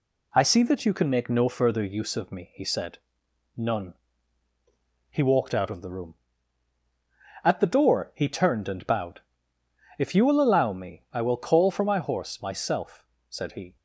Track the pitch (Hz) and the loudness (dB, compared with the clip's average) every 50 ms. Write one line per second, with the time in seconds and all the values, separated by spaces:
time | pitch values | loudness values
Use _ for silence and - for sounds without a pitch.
0 | _ _ _ _ _ _ - 127 143 - - 233 240 240 294 - - 214 185 - | _ _ _ _ _ _ 2 2 4 4 4 4 4 2 0 0 0 -2 0 2
1 | 175 143 127 123 120 - 120 120 123 123 - - 123 117 110 113 104 95 98 107 | 0 2 2 0 0 0 0 2 2 0 0 2 0 2 2 0 -2 -2 -4 -6
2 | 107 - - 123 98 _ - 92 87 _ _ - 98 - - 110 90 85 - _ | -6 -4 -6 -6 -6 _ -12 -12 -12 _ _ -10 -8 -6 -6 -6 -6 -8 -12 _
3 | _ _ _ _ _ _ _ _ _ _ _ 117 117 117 113 107 95 90 - _ | _ _ _ _ _ _ _ _ _ _ _ -6 -4 -2 -2 -4 -4 -10 -16 _
4 | _ _ _ _ _ _ _ _ _ _ _ _ _ _ _ _ _ _ _ _ | _ _ _ _ _ _ _ _ _ _ _ _ _ _ _ _ _ _ _ _
5 | _ _ _ - 139 131 135 131 - - - 107 98 - 101 87 90 92 90 92 | _ _ _ 0 2 2 2 2 0 -2 -2 -2 -2 -4 -6 -10 -10 -10 -10 -10
6 | 87 82 82 _ _ _ _ _ _ _ _ _ _ _ _ _ _ _ _ _ | -10 -12 -16 _ _ _ _ _ _ _ _ _ _ _ _ _ _ _ _ _
7 | _ _ _ _ - - - - - 170 180 - 214 175 - 269 302 254 139 98 | _ _ _ _ -20 -20 -20 0 0 0 2 2 0 2 2 4 4 4 2 2
8 | 85 - _ - 147 135 - - - 175 131 110 98 101 95 95 - - 117 104 | -2 -8 _ -4 -4 -4 0 0 0 0 0 -2 -4 -6 -8 -8 -2 -2 -2 -2
9 | 90 87 - - _ _ _ _ _ _ _ _ _ _ _ _ _ _ - - | -2 -8 -12 -18 _ _ _ _ _ _ _ _ _ _ _ _ _ _ -4 -4
10 | 139 - - 185 233 277 294 294 285 247 202 170 135 110 95 92 92 90 - - | -4 2 2 4 4 4 4 4 4 4 4 4 2 0 -2 -6 -10 -12 -14 -18
11 | _ _ - 120 117 120 123 120 - - 165 165 180 196 - - 202 208 202 180 | _ _ -4 -2 0 0 0 -2 2 4 6 6 6 4 2 0 0 0 0 -2
12 | 139 - 123 95 87 - - - 101 98 95 - - - 156 110 87 - - - | -2 -2 -4 -4 -6 -8 -12 -8 -8 -6 -6 -6 -4 -4 -4 -4 -4 -10 -14 -20
13 | _ _ _ _ _ _ - - 92 85 - 107 90 90 _ _ | _ _ _ _ _ _ -10 -8 -8 -8 -8 -12 -14 -14 _ _